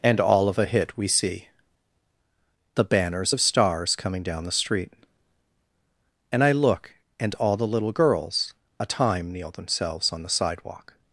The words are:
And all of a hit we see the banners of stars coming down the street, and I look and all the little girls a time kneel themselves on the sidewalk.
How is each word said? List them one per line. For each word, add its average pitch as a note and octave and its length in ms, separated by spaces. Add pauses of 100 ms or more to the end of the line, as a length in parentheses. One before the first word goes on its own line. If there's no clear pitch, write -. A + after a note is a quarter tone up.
And A#2 160
all G2 300
of G2 80
a G#2+ 80
hit G2+ 320
we G2+ 100
see F#2 400 (1300)
the A2+ 80
banners F#2 500
of C3 100
stars F2 560
coming F#2 260
down E2 220
the F2+ 80
street, - 400 (1400)
and B2+ 140
I C#3+ 80
look C#3 420 (240)
and G#2+ 180
all G#2 200
the A2 100
little A2 260
girls - 600 (260)
a G#2 80
time F2+ 440
kneel F2 200
themselves - 600
on E2 100
the F2 60
sidewalk. - 680 (180)